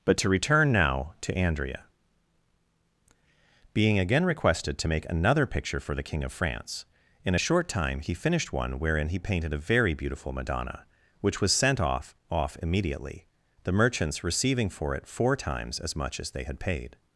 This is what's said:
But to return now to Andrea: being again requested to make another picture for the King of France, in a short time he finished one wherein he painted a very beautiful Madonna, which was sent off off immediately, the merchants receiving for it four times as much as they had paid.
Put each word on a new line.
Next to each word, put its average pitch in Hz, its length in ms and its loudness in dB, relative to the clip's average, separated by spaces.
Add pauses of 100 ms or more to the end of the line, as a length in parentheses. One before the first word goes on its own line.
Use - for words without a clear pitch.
But 95 120 6
to 107 120 2
return 143 420 4
now 71 500 4
to - 140 -4
Andrea: 73 500 -2 (1900)
being 107 260 6
again 113 260 2
requested 85 540 0
to - 80 -2
make 80 240 0
another 117 360 4
picture - 360 -4
for - 120 -6
the 69 100 -4
King 76 200 -4
of 65 100 -6
France, - 520 -4 (400)
in 92 100 2
a 90 100 4
short 165 240 2
time 69 340 -2
he 90 120 -4
finished 160 400 -2
one 65 260 -4
wherein 78 300 0
he 90 100 -2
painted 82 360 -2
a 76 140 -6
very 113 260 4
beautiful 67 380 -6
Madonna, 64 520 -6 (380)
which 101 180 0
was 98 120 2
sent 131 280 2
off 65 340 -2 (160)
off 76 300 -2
immediately, 82 680 -2 (360)
the 90 100 0
merchants 101 500 2
receiving 120 460 0
for 73 260 -4
it - 120 -8
four 123 280 0
times 60 440 -6
as 85 180 -6
much - 240 -4
as 76 100 -10
they 67 120 -8
had 67 180 -8
paid. 67 360 -4 (180)